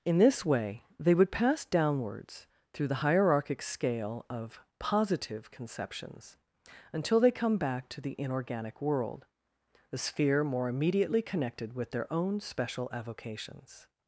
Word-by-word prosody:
In 170 0 +2
this 245 +8 +7
way 120 - 0 0.2
they 175 - +6
would 190 +2 +6
pass 260 +7 +2
downwards 145 - -1 0.3
through 145 - -2
the 140 +1 -2
hierarchic 145 -4 +4
scale 115 -4 -3
of 115 -1 -9 0.2
Positive 180 - -1
conceptions, 120 -2 -10 0.6
until 160 +9 +3
they 250 +1 +7
come 230 -2 +1
back 130 -6 -3
to 150 - -10
the 140 -1 -6
inorganic 125 -4 -5
world, 140 -6 -2 0.6
the - - -5
sphere 145 0 +2
more 125 -3 -1
immediately 180 - +2
connected 120 - -4
with 120 -2 -6
their 120 +1 -4
own 190 +5 0
special 125 - -5
avocations. 115 -2 -10
140 Hz, 135 wpm, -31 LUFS, 120-175 Hz, 0.6 s, this